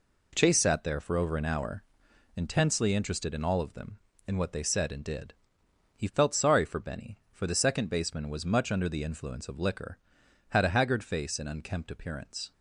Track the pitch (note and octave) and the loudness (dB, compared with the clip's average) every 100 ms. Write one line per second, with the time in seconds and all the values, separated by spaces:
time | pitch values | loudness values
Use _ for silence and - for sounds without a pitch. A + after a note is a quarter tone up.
0 | _ _ _ - E3 E3+ G2 D#2 E2 D2+ | _ _ _ 4 6 6 4 2 0 -4
1 | - F2 E2+ D#2 D#2 D#2 B1 - _ _ | 0 0 2 0 0 0 -2 -8 _ _
2 | _ _ _ - E2+ - D#3 - A2 G2 | _ _ _ -6 -2 2 2 2 2 2
3 | G2+ F2 E2 D2+ D#2+ F#2 D2 - G1+ G#2 | 0 -4 -4 -2 0 0 0 -6 -14 -14
4 | _ _ - G2 E2+ D#2 D#2 G2+ D#2 C#2 | _ _ -4 -2 -2 -2 -2 0 0 -4
5 | C#2+ C#2 - - _ _ _ _ _ _ | -6 -6 -8 -20 _ _ _ _ _ _
6 | G2 - D3 - C#3+ C#3+ D#2 E2 - - | -2 4 2 4 4 4 4 -4 -6 -8
7 | - G#2 _ - F2+ E2+ C3 C3+ G2 F2 | -10 -16 _ -6 -2 2 2 2 -2 -2
8 | D#2+ D#2+ D2 D2+ D#2+ A#2 - G2 F2+ D#2+ | -2 -4 -6 -4 0 0 2 0 0 -2
9 | D#2 D#2 D2 B1+ - C#2 F#2 - - - | -4 -6 -8 -8 -10 -2 -2 -2 -10 -12
10 | _ _ _ _ _ G#2+ F#2+ A2 C3 A#2+ | _ _ _ _ _ 2 4 4 4 0
11 | - E2 C#2+ - D2+ D#2 - F2+ - - | 0 -4 -2 -4 -4 -6 -4 -6 -6 -10
12 | F2 D2 - - - _ | -8 -8 -8 -10 -12 _